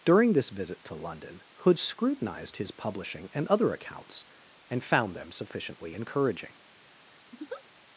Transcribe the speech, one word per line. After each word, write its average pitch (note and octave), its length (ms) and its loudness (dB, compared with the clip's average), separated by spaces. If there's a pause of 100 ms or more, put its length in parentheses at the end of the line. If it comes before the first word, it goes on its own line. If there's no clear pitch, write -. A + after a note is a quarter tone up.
During G#3+ 300 8
this C#3 160 4
visit F2+ 360 -8
to - 100 -10
London, D2+ 480 -12 (140)
Hood F3+ 200 6
scrutinized C#3 800 -2
his G2+ 160 -6
publishing F#2+ 640 -8
and D3 140 -2
other G3+ 260 4
accounts, - 520 -10 (460)
and B2 140 -2
found A2 320 2
them D#2+ 160 -12
sufficiently - 640 -10
encouraging. A#2 580 -2 (1400)